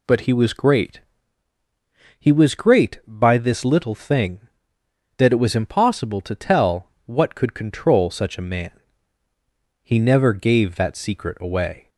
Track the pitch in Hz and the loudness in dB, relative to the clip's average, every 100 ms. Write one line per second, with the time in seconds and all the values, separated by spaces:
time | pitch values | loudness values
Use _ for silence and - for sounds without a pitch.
0 | - 120 - 123 117 - 135 135 - - | 2 0 2 2 0 2 0 0 -2 -10
1 | _ _ _ _ _ _ _ _ _ _ | _ _ _ _ _ _ _ _ _ _
2 | _ _ 147 147 147 - 220 247 120 - | _ _ 2 4 2 2 2 4 2 -6
3 | - 110 117 120 120 117 127 165 120 107 | -20 0 2 2 0 -2 0 -2 -2 -10
4 | - 143 95 90 _ _ _ _ _ _ | -4 -2 -2 -6 _ _ _ _ _ _
5 | _ - 127 120 120 117 110 - 240 - | _ 2 2 4 0 -2 -2 0 0 0
6 | 113 101 - 107 - 185 98 87 - _ | -6 -8 -8 -12 -2 2 2 -2 -10 _
7 | - 120 160 - 123 - 110 - 165 117 | -8 -2 -2 -2 -6 -6 -12 -4 2 2
8 | 87 - 98 - 90 90 85 _ _ _ | 2 -4 -8 -6 -8 -8 -10 _ _ _
9 | _ _ _ _ _ _ _ _ _ 117 | _ _ _ _ _ _ _ _ _ 0
10 | 117 135 131 101 117 117 101 - 87 - | 2 2 2 0 0 2 0 -2 -6 -4
11 | - 98 87 - 90 90 87 85 _ | -10 -8 -8 -8 -6 -4 -4 -8 _